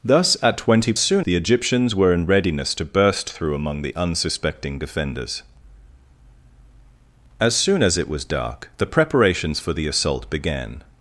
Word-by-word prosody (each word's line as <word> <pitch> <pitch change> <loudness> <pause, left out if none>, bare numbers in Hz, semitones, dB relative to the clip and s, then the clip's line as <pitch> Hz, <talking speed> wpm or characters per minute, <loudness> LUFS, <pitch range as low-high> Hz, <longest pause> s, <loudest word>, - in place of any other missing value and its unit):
Thus 180 +3 +5
at 115 -3 +3
twenty 115 0 +2
soon 195 +9 +3
the 90 - 0
Egyptians 120 +5 +1
were 95 -2 +4
in 85 -1 -1
readiness 85 -8 +1
to 80 - -5
burst 100 +5 +1
through 75 -3 -4
among 75 0 -5
the - - -6
unsuspecting 85 -5 -3
defenders. 70 -5 -6 2.0
As 115 +1 +3
soon 195 +11 +3
as 90 -1 +4
it 85 - -3
was 75 -4 -6
dark - - -6
the - - 0
preparations 105 - +2
for 85 - -4
the 80 -2 -4
assault 75 - -1
began. - - -6
90 Hz, 155 wpm, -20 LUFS, 75-115 Hz, 2.0 s, Thus